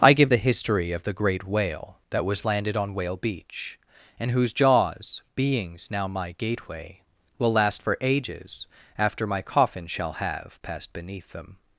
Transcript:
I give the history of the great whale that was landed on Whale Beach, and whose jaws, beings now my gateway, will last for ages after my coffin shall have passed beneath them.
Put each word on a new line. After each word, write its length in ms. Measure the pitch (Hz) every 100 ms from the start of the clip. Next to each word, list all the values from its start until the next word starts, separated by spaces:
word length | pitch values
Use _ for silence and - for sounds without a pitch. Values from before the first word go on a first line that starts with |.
I 100 | 135
give 180 | 143 139
the 80 | 120
history 540 | 131 120 - 101 85
of 120 | 85
the 80 | -
great 320 | 92 104 92
whale 540 | 95 104 95 76 - - _
that 160 | -
was 220 | 87 101 113
landed 280 | 104 104
on 200 | 104 101
Whale 240 | 98 90 92
Beach, 600 | 117 87 _ - - - _ _ - -
and 120 | 117
whose 240 | 123 120
jaws, 680 | - 135 123 87 - - - _ -
beings 540 | 139 131 87 87 -
now 180 | 101 98
my 240 | 95 87
gateway, 720 | 87 110 117 - 82 80 - _ _ _ _
will 140 | 120
last 300 | 110 104 -
for 160 | - 98
ages 640 | 135 139 117 80 - - - _ _ -
after 280 | 107 - 104
my 160 | 98
coffin 440 | - 147 127 92 85
shall 280 | - 82
have 440 | - 95 78 80 -
passed 320 | - 80 -
beneath 380 | 90 87 98 -
them. 260 | 85 80 95 _